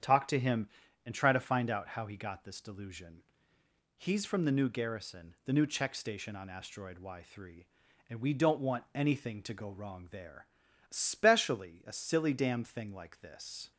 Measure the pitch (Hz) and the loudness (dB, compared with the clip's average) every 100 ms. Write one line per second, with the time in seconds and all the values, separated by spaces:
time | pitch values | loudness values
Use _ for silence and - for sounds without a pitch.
0 | - 135 - 139 127 113 104 - - _ | 6 4 6 2 2 2 -2 -10 -20 _
1 | - - 139 131 - 127 117 104 - - | -12 4 4 4 2 0 2 -2 -4 -8
2 | 107 101 107 95 101 - - 98 98 85 | -8 -6 -8 -8 -12 -14 -12 -10 -10 -12
3 | 87 82 _ _ _ _ _ _ _ _ | -16 -20 _ _ _ _ _ _ _ _
4 | - 202 202 196 156 135 131 120 117 110 | -2 -2 0 0 4 4 2 2 -4 -4
5 | - 90 82 - - 143 147 - 135 - | -10 -14 -18 -12 2 4 4 2 -2 -2
6 | - 101 - 101 95 92 - - 95 87 | -6 -6 -8 -8 -10 -10 -10 -10 -12 -10
7 | 95 90 82 - 92 85 90 _ _ _ | -12 -12 -14 -16 -14 -16 -20 _ _ _
8 | _ 117 131 135 156 147 131 123 - 143 | _ -2 0 4 4 4 0 -2 -4 0
9 | 147 143 120 104 98 104 104 95 104 90 | 2 2 -2 -8 -8 -8 -8 -8 -10 -10
10 | 87 101 85 69 - _ _ _ _ - | -10 -12 -12 -16 -20 _ _ _ _ -4
11 | - - 220 226 - 113 92 82 - - | -4 6 8 8 4 -2 -4 -14 -14 -10
12 | - 165 156 131 135 120 110 - 107 95 | 0 2 4 2 2 0 -4 -8 -8 -10
13 | 85 - 85 - - - - | -14 -16 -18 -14 -14 -14 -14